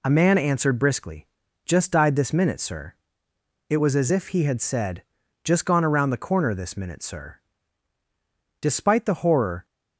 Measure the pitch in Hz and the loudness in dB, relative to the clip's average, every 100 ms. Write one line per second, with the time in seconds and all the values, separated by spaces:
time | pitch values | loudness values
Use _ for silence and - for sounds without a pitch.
0 | 135 151 180 190 143 135 139 120 139 135 | 4 4 4 4 2 0 0 2 0 0
1 | - 80 _ _ _ _ - 175 - 165 | -8 -14 _ _ _ _ 0 0 2 2
2 | 151 139 135 160 180 71 - 80 71 _ | 2 2 0 0 0 -2 -8 -10 -12 _
3 | _ _ _ _ _ _ _ 151 151 139 | _ _ _ _ _ _ _ 0 2 2
4 | 131 185 - 180 147 123 - 123 101 90 | 0 -2 0 -2 0 -2 -4 -4 -4 -6
5 | _ _ _ _ - 170 - 175 160 151 | _ _ _ _ -2 0 2 0 2 2
6 | 143 123 - 190 139 92 90 - 92 76 | 0 -2 -2 0 0 -2 -6 -8 -10 -10
7 | - 82 73 - _ _ _ _ _ _ | -12 -12 -12 -18 _ _ _ _ _ _
8 | _ _ _ _ _ _ 147 - - 226 | _ _ _ _ _ _ -4 0 0 0
9 | - 175 170 151 101 87 _ _ _ | 0 -2 2 2 0 -4 _ _ _